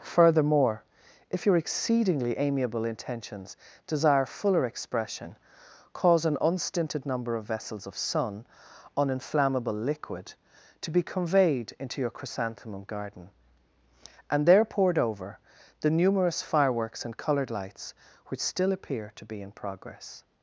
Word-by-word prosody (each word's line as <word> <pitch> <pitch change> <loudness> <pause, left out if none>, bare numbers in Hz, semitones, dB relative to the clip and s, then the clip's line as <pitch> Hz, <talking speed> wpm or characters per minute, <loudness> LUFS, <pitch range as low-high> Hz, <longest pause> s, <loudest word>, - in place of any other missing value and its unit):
Furthermore, 150 -8 +4 0.5
if 180 - -4
your 200 -3 +6
exceedingly 170 - +1
amiable 130 -5 -1
intentions 110 -4 -8 0.3
desire 145 -3 +3
fuller 190 +1 +1
expression, 115 -2 -5 0.6
cause 170 -2 +4
an 155 -3 +2
unstinted 160 -3 -1
number 125 -3 -3
of 110 -2 -5
vessels 110 -2 -6
of 100 - -12
sun 120 - -2 0.5
uninflammable 130 -4 0
liquid 150 +2 -5 0.5
to - - -5
be 180 +2 +3
conveyed 175 - +2
into 135 +1 -6
your 120 -2 -1
chrysanthemum 115 -5 -7
garden 100 -3 -9 1.0
and 145 +2 +1
there 195 +5 +9
poured 185 -6 +2
over 100 -4 -3 0.4
the 150 - +3
numerous 180 +1 +3
fireworks 125 -8 0
and 115 -1 -8
coloured 140 -4 0
lights 100 -3 -8 0.3
which - - -7
still 185 +1 0
appear 125 - -5
to - - -15
be 110 -1 -9
in 100 0 -11
progress. 100 -2 -11
135 Hz, 125 wpm, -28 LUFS, 110-165 Hz, 1.0 s, there